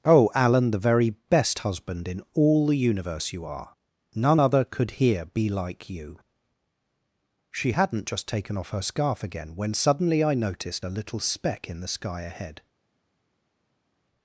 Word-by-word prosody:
"Oh, 150 -9 +8
Alan 125 -1 +4
the 105 - -1
very 115 +2 +3 0.2
best - - +4
husband 90 -3 -6
in 90 +2 -8
all 150 -1 +4
the 150 -1 +3
universe, 95 - -1
you 90 -3 -10
are. - - -11 0.4
None 145 +7 +4
other 135 -2 +4
could 120 -2 -3
here 115 -11 +1
be 110 +6 -2
like 95 -3 -6
you." 80 -6 -12 1.3
She - - -2
hadn't 115 - 0
just 100 +4 -4
taken 105 -2 -5
off 95 - -7
her 100 -2 -5
scarf 145 +4 -1
again 80 -4 -10
when 105 +2 -4
suddenly 155 - +3
I 150 -1 +2
noticed 95 -7 -4
a 90 - -6
little 110 +3 -7
speck - - -1
in 85 - -10
the 90 - -10
sky 90 -1 -4
ahead. 85 -1 -12
105 Hz, 160 wpm, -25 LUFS, 90-130 Hz, 1.3 s, Oh